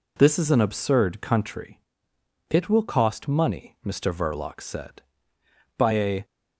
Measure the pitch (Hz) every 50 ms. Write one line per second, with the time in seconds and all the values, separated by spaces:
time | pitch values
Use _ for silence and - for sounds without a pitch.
0 | _ _ _ - 139 151 - - 160 143 156 120 107 101 - - - - 139 127
1 | 107 90 90 - - - 120 110 104 - - - - - - _ _ _ _ _
2 | _ _ _ _ _ _ _ _ _ _ - 175 175 - 208 226 220 - - 135
3 | 117 110 - - - - 139 156 165 135 90 69 - - _ _ _ 98 92 -
4 | - 98 85 82 85 78 76 73 71 73 - - - - - 73 65 - _ -
5 | _ _ _ _ _ _ _ _ _ _ _ _ _ _ _ - 127 113 110 107
6 | 104 101 98 95 101 _ _ _ _ _ _